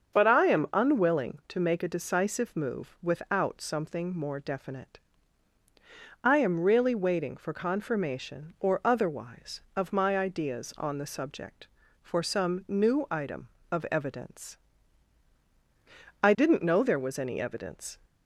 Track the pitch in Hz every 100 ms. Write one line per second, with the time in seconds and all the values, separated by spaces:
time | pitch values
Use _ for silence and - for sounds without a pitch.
0 | _ 208 214 254 359 180 147 190 262 277
1 | 170 165 123 - - 190 175 170 175 175
2 | - 180 202 - 233 - 139 120 - _
3 | 170 170 - 196 151 - - 156 156 170
4 | 175 180 147 143 143 135 - 131 - -
5 | _ _ _ _ _ _ _ _ _ -
6 | - - 240 294 226 170 180 233 254 233
7 | 180 175 180 - - 151 180 196 - 220
8 | 165 131 - 135 156 - 196 190 220 240
9 | 185 135 117 - - - _ - 185 202
10 | 190 196 190 180 147 120 127 - 151 143
11 | 143 - 139 - - _ - _ _ _
12 | - 170 165 208 180 180 185 196 220 277
13 | - 160 139 76 - _ _ 170 - 156
14 | 139 123 - - - - _ _ _ _
15 | _ _ _ _ _ _ _ _ _ -
16 | - _ 202 208 302 285 165 175 254 147
17 | 131 135 131 76 120 113 92 - - -
18 | _ _